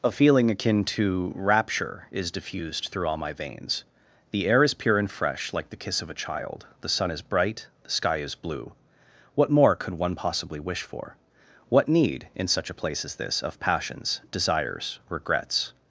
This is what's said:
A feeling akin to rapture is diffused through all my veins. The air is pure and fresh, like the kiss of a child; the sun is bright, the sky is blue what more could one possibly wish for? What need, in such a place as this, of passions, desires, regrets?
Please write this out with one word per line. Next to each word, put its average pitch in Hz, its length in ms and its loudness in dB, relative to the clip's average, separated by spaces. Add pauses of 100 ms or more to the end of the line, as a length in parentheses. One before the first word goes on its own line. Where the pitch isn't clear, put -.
A 120 80 2
feeling 135 380 6
akin 104 340 4 (120)
to 92 400 0
rapture - 760 0
is 87 200 -4
diffused 85 560 -8
through 90 200 -2
all 78 100 0
my 76 160 -6
veins. - 500 -8 (480)
The 95 160 0
air 123 160 6
is 147 100 4
pure 107 240 2
and 104 120 0
fresh, - 440 -4
like 82 160 -4
the - 60 -12
kiss - 260 -6
of 80 80 -10
a 80 60 -10
child; - 500 -8 (160)
the - 80 -6
sun 92 220 0
is 80 100 -6
bright, 98 460 0 (160)
the - 60 -20
sky - 280 0
is 71 160 -6
blue 69 400 -8 (600)
what 143 160 4
more 143 240 6
could - 180 -6
one 87 220 0
possibly 85 440 -4
wish 85 220 -6
for? - 340 -12 (540)
What 131 180 6
need, 135 480 2
in 95 140 -2
such - 200 -2
a - 40 -8
place 76 320 -4
as 71 100 -12
this, - 260 -4
of - 200 -8
passions, - 580 -2 (100)
desires, 78 800 -4
regrets? - 640 -2 (180)